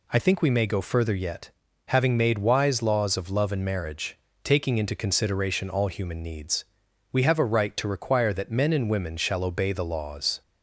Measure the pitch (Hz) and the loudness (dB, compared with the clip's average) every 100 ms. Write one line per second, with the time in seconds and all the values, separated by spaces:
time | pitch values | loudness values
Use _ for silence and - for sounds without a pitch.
0 | _ 120 - 190 151 120 110 101 - 123 | _ 2 2 2 2 2 2 0 0 0
1 | 113 98 90 82 - _ _ _ - 131 | 2 0 -4 -6 -14 _ _ _ 0 2
2 | 127 120 117 110 101 131 143 120 113 107 | 2 2 2 2 2 2 2 0 0 2
3 | 104 98 87 98 101 98 95 95 80 78 | 0 -2 -2 -2 0 -2 -2 -2 -6 -8
4 | - - _ _ - 143 135 113 104 107 | -10 -12 _ _ 0 2 2 0 0 -2
5 | 101 - 104 98 98 - 95 95 101 - | -2 0 0 0 -2 -2 -2 -2 -2 -2
6 | 90 82 82 78 76 - - _ _ _ | -6 -6 -6 -8 -4 -6 -6 _ _ _
7 | _ 131 135 160 120 110 104 - 104 98 | _ 0 2 2 2 2 2 -2 -4 -4
8 | - 127 113 95 98 113 147 156 110 107 | 0 2 2 0 -2 0 2 2 2 0
9 | 85 82 - 92 92 87 98 92 85 80 | -2 -4 -2 0 0 0 0 0 -2 -4
10 | 73 73 - - _ _ | -6 -4 -4 -4 _ _